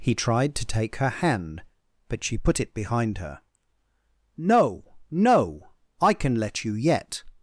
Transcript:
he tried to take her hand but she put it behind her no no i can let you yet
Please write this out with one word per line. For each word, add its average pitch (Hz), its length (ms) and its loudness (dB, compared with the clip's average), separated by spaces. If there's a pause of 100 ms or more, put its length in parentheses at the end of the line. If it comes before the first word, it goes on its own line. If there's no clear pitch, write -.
he 120 140 2
tried 123 400 0
to - 100 -2
take 110 300 -2
her 135 140 -2
hand 92 520 -2 (480)
but 110 140 -6
she - 120 -4
put 160 280 0
it - 120 -6
behind 110 440 -2
her 76 240 -12 (960)
no 165 580 2 (160)
no 156 600 2 (300)
i 202 120 4
can 131 240 0
let 107 260 -4
you 110 100 -4
yet 120 520 -2 (180)